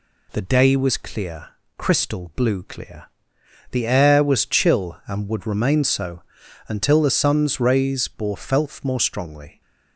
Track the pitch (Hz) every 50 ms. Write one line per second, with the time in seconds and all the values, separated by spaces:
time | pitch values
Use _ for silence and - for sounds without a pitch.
0 | _ _ _ _ _ _ - 110 98 - 131 127 131 135 135 135 131 135 - -
1 | - - - 113 98 87 80 78 - - _ _ _ _ _ - - - 170 -
2 | - - 110 95 90 82 _ - 127 113 104 92 90 _ - - 87 - 80 80
3 | - _ _ _ _ _ _ _ _ _ _ - _ - - 127 113 113 127 135
4 | 143 147 143 147 147 143 139 123 - - - - - 180 143 107 92 87 - -
5 | _ - 101 98 101 98 110 98 - 110 101 101 113 135 151 151 143 - - -
6 | 95 87 87 90 _ _ _ _ - - - - - - 110 104 - - 147 160
7 | 156 135 - - - 147 143 151 151 147 - - 120 123 131 135 135 135 135 131
8 | - - - - 110 104 101 - - - 135 143 156 - - - - 135 131 123
9 | - - - - 87 80 78 76 71 71 _ _ _ _ _ _ _ _ _